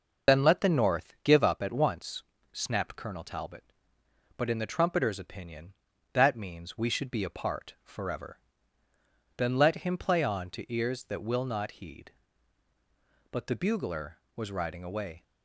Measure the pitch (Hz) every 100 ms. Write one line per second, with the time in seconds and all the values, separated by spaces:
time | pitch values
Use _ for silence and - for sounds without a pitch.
0 | _ _ - 135 143 185 190 151 104 82
1 | - - - 147 107 85 98 123 143 85
2 | - - _ _ _ - - 104 92 -
3 | 110 90 82 85 82 - _ _ _ _
4 | _ _ _ - 120 113 110 - 170 175
5 | 123 95 87 90 85 78 87 - _ _
6 | _ 127 139 117 98 85 87 - 117 -
7 | 131 113 92 - 90 76 - _ - -
8 | 95 76 - - _ _ _ _ _ _
9 | _ _ _ - 123 127 151 - 180 180
10 | - 175 131 98 92 - - 117 120 127
11 | - 101 107 123 131 107 104 - 85 67
12 | - _ _ _ _ _ _ _ _ _
13 | _ _ _ 123 - 117 190 220 113 80
14 | 76 - _ - 104 95 85 85 87 104
15 | 98 80 _ _